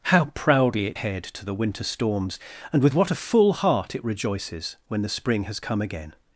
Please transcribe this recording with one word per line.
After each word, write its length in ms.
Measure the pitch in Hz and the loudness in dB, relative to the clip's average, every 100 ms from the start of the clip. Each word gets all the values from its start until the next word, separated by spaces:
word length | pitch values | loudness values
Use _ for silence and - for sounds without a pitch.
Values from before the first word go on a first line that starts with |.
How 200 | - 180 143 | 4 2 2
proudly 540 | - - 139 127 107 101 | 0 4 6 4 2 -2
it 100 | |
head 320 | - 110 95 | -4 -4 -4
to 220 | - - 98 | -8 -10 -6
the 80 | |
winter 300 | 98 110 - | -2 -2 -2
storms, 540 | - - 113 104 95 - - - - | -8 -2 0 0 -2 -6 -16 -18 -2
and 100 | 151 | 2
with 120 | 139 | 4
what 160 | 147 190 | 4 0
a 60 | 170 | -2
full 380 | - 233 208 | 2 4 4
heart 400 | - 196 127 - | 4 2 2 -2
it 100 | - | -6
rejoices 720 | 113 101 113 101 - - - - _ | -4 -2 -2 -4 -6 -10 -10 -14 _
when 120 | 107 | -4
the 80 | 101 | -2
spring 360 | - - 110 | -4 -2 -2
has 160 | 101 104 | -2 -8
come 200 | - 107 | -4 -4
again! 320 | 104 82 78 - _ | -4 -6 -12 -18 _